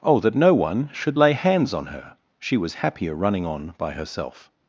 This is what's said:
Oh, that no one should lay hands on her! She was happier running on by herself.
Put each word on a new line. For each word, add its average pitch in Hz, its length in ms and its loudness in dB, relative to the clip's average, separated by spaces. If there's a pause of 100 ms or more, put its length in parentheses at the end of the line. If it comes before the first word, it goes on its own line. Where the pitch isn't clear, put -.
Oh, 143 180 4
that 110 120 2
no 165 220 6
one 104 380 0
should 147 260 -4
lay 147 160 6
hands 175 400 0
on 71 140 -6
her! 71 280 -14 (220)
She - 180 -2
was 85 200 0
happier - 380 -2
running 92 320 0
on 78 320 -6
by 80 140 -4
herself. 71 580 -8 (200)